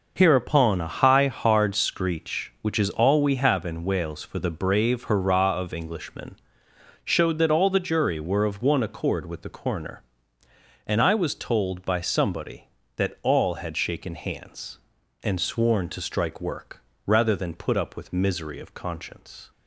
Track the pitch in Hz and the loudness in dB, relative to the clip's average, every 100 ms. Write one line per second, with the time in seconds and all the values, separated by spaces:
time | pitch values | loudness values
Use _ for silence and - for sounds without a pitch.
0 | _ - 180 135 - 147 120 92 82 - | _ 4 6 6 4 4 6 2 -2 2
1 | 131 135 139 - 113 107 104 98 - - | 4 6 2 2 4 4 4 0 -4 -2
2 | 92 82 - - - _ 110 110 98 - | -2 -2 -6 -10 -10 _ -4 0 -2 2
3 | 123 151 143 131 131 95 85 82 87 95 | 4 4 2 2 2 2 -2 -4 -2 0
4 | 80 76 - 90 87 80 92 101 117 123 | -2 -6 -8 -4 -4 -2 0 2 2 -2
5 | - 104 92 92 95 87 90 85 80 82 | 0 0 2 2 2 0 -4 -6 -8 -10
6 | - - - 98 _ _ _ _ - _ | -10 -12 -14 -16 _ _ _ _ -20 _
7 | - - 165 160 160 156 190 185 - 165 | -4 0 2 2 2 4 2 0 0 0
8 | 123 80 78 101 107 98 123 147 110 - | 0 -2 0 2 2 0 2 2 0 -2
9 | 147 87 80 82 82 - 131 95 78 - | 0 0 -4 -10 -10 -6 -4 -4 -6 -12
10 | _ _ _ _ _ _ _ _ - 107 | _ _ _ _ _ _ _ _ -4 0
11 | 143 220 165 - - 113 95 92 - 90 | 2 2 -2 -4 -2 0 0 -4 -2 -4
12 | 87 - 123 82 76 58 _ _ _ - | -2 0 0 -2 -8 -14 _ _ _ -4
13 | 98 - 123 139 98 82 82 80 - 85 | -4 -2 0 2 0 -2 -6 -4 -4 -6
14 | 92 82 95 73 - - - - _ _ | -8 -8 -8 -10 -12 -16 -16 -18 _ _
15 | _ _ 110 92 - - 117 110 87 - | _ _ -4 -2 -4 0 2 2 0 -6
16 | - - 85 - 87 - - - _ _ | -4 -2 -2 -2 -6 -8 -14 -20 _ _
17 | - 107 113 95 87 82 - 107 85 - | 0 2 4 0 -2 -4 -2 -2 -2 -8
18 | - 90 98 - 78 69 - - 92 80 | -6 0 0 0 -6 -10 -14 -10 -8 -8
19 | - - - - - _ | -10 -18 -20 -20 -20 _